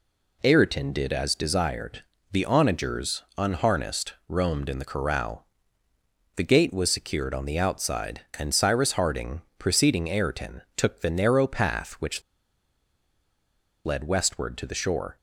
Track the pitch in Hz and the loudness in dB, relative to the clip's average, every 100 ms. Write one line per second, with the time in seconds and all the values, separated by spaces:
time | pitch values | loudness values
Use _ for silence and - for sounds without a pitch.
0 | _ _ _ _ 127 156 107 - 69 69 | _ _ _ _ 4 6 6 2 -4 -2
1 | 67 69 71 - 78 92 80 58 57 - | -2 -2 -2 -2 0 0 0 -4 -10 -14
2 | _ _ _ 95 - 135 147 78 65 85 | _ _ _ -2 2 4 4 2 -4 -4
3 | 110 - _ - 98 92 120 87 53 - | -6 -8 _ -4 -4 0 2 2 -2 -6
4 | - - - 85 90 76 69 65 67 69 | -8 -14 -6 0 0 0 -4 -6 -6 -4
5 | 71 71 55 57 _ _ _ _ _ _ | 0 0 -2 -10 _ _ _ _ _ _
6 | _ _ _ - 87 135 131 92 90 - | _ _ _ -6 4 6 6 0 0 -2
7 | - 78 65 67 69 78 95 - - 62 | -4 -4 -2 -4 -4 0 0 -2 -4 -4
8 | 52 57 _ - 76 - 98 117 135 - | -6 -10 _ -6 -2 2 2 2 2 2
9 | 85 64 60 76 _ _ 95 - 147 101 | 0 0 -6 -10 _ _ 0 4 4 4
10 | 80 101 85 - 60 - - - - - | 2 0 -2 -4 -12 -14 -12 -2 -2 0
11 | 85 85 107 131 135 - 95 57 - - | -2 2 4 4 2 0 0 0 -8 -8
12 | - - _ _ _ _ _ _ _ _ | -6 -6 _ _ _ _ _ _ _ _
13 | _ _ _ _ _ _ _ _ 78 69 | _ _ _ _ _ _ _ _ -4 -4
14 | 76 92 - - 62 64 67 - 98 78 | 0 0 0 -4 -8 -6 -8 -4 -2 -2
15 | 50 - | -6 -12